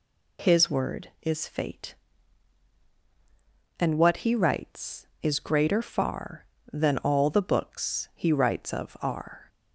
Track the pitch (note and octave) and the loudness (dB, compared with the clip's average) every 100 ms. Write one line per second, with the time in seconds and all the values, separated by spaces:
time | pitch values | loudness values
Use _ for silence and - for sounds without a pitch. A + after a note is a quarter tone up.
0 | _ _ _ - - E3+ - C3+ B2+ - | _ _ _ -2 4 4 4 0 -2 -6
1 | - _ E3 D#3 - - - - - - | -10 _ -4 -4 -4 -6 -6 -8 -16 -18
2 | _ _ _ _ _ _ _ _ _ _ | _ _ _ _ _ _ _ _ _ _
3 | _ _ _ _ _ _ _ - E3 D#3 | _ _ _ _ _ _ _ -2 0 4
4 | E3+ E3+ E3 A#3 E3 - - - - - | 4 4 -2 2 2 0 -6 -16 -14 -14
5 | _ _ D#3 C#3+ - D3+ D#3 G#3 - - | _ _ -2 -2 0 2 4 0 -2 -2
6 | - - - - - _ - D3+ D3+ C#3 | -2 -4 -10 -14 -20 _ -10 0 2 2
7 | D3 C#3+ C#3+ B2+ F#2+ A#2+ - - - - | 0 2 2 2 2 0 0 -10 -8 -8
8 | - _ E3 C#3+ B2+ F#2+ - - - - | -10 _ 0 2 2 0 -4 -6 -6 -6
9 | C#3 A#2+ - - - _ _ | -6 -6 -10 -16 -20 _ _